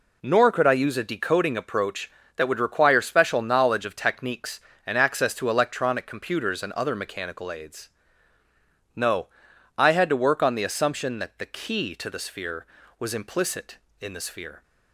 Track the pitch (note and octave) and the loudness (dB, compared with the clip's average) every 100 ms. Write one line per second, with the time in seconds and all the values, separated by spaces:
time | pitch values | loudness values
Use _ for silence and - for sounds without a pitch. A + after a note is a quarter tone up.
0 | _ _ A#2+ F#3+ A#3+ F3 C#3+ C3 C#3+ B2+ | _ _ 2 6 6 6 4 6 2 0
1 | A2 A2 - E3+ E3 A2+ - A2 G2+ - | -4 -6 2 2 2 -4 -2 -2 0 -4
2 | - _ _ - C3 A#2 A#2 - D3 B2+ | -12 _ _ -2 0 2 0 4 6 6
3 | - E3 E3 B2+ A2+ B2+ C3 A2 G#2 - | 4 2 2 0 2 2 4 2 -4 -2
4 | A2+ - B2+ A#2+ - - _ _ - A#2 | -2 -2 -10 -8 -12 -14 _ _ -4 2
5 | C3+ - C3+ - B2 A#2 A#2+ - B2+ B2 | 2 2 -2 0 0 2 0 0 -2 -2
6 | - A2+ - F3 G#2+ F#2 G2 - C#3 A2 | -6 -16 -6 -4 -2 -4 -6 -4 -4 -4
7 | F#2+ - F2+ E2+ F2+ E2 D#2 - - _ | -8 -8 -10 -8 -10 -10 -12 -18 -20 _
8 | _ _ _ _ _ _ _ _ _ - | _ _ _ _ _ _ _ _ _ -2
9 | A#2+ G2 - _ _ _ _ - C#3+ E3+ | 0 0 -4 _ _ _ _ 2 4 4
10 | F3 C3+ C3 D3+ C#3 A#2 G2 - D3 C#3+ | 2 2 2 2 0 0 -4 -2 -2 -2
11 | C3+ A#2 F#2 _ G2+ - - A3 A#2+ D#2+ | -6 -6 -8 _ -14 -12 -6 -4 -4 -8
12 | G#2+ F#2 - - F2 E2 - - - _ | -10 -10 -10 -8 -8 -8 -12 -20 -20 _
13 | A#2 A2 G#2 F3 F3+ - - - _ _ | -6 -6 -6 -4 -2 -4 -12 -20 _ _
14 | G2+ F2+ - - D#2+ D2 _ _ _ | -12 -10 -10 -12 -14 -16 _ _ _